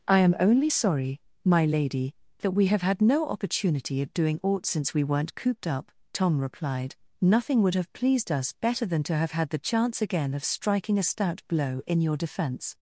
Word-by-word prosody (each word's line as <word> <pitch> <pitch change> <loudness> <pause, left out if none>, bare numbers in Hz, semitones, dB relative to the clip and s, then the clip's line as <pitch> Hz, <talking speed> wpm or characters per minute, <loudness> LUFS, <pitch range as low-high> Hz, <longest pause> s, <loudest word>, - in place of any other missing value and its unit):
"I 195 -1 +7
am 180 -2 +6
only 240 - +5
sorry, 145 - +1 0.2
my 175 -3 +5
lady, 140 -3 -1 0.2
that 195 - -1
we 200 +1 +3
have 205 0 +2
had 195 +2 0
no 285 +9 +4
opportunity 155 - -1
of 140 - -6
doing 155 -2 0
aught 195 -1 -1
since 150 -5 -1
we 150 -2 +2
weren't 145 +2 -2
cooped 250 -7 -3
up," 135 -5 -4 0.2
Tom 180 -6 +1
replied; 135 -1 -5 0.3
"nothing 230 +7 +4
would 185 -2 +2
have 180 -1 -2
pleased 255 -6 +1
us 130 -3 -1
better 235 +1 -1
than 165 -6 -1
to 160 +3 -2
have 160 +1 0
had 165 -2 -1
the 155 - -2
chance 230 - -1
again 170 -10 -1
of 145 0 -5
striking 205 +4 0
a 195 - 0
stout 180 0 -1
blow 140 -5 -2
in 170 -1 +1
your 155 -2 0
defence." 155 -4 -4
175 Hz, 200 wpm, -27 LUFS, 145-205 Hz, 0.3 s, I